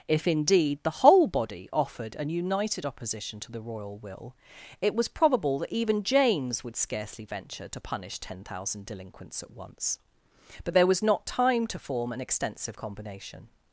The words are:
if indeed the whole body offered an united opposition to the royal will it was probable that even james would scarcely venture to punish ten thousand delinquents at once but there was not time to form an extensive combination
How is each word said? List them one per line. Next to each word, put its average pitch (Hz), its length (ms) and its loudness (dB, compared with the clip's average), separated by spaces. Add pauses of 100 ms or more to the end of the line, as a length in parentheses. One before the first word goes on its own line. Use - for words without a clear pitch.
if 151 200 2
indeed 156 560 4
the 160 60 0
whole 311 380 8
body 107 440 -4
offered 120 440 -2
an 147 140 -4
united 185 560 -2
opposition 110 560 -6
to - 100 -12
the 113 100 -8
royal 107 360 -8
will 107 380 -12 (460)
it 196 140 2
was 233 120 2
probable 185 520 2
that 160 120 -4
even 214 320 0
james 202 600 2
would 120 120 -8
scarcely 107 500 -6
venture 95 420 -10
to - 120 -10
punish - 400 -8
ten 92 240 -10
thousand 98 420 -8
delinquents 95 580 -12
at - 80 -18
once - 480 -8 (640)
but 175 100 -4
there 180 140 8
was 185 140 4
not 214 240 2
time 247 420 2
to - 120 -8
form 120 320 -2
an 123 100 -6
extensive - 560 -4
combination 104 760 -10 (240)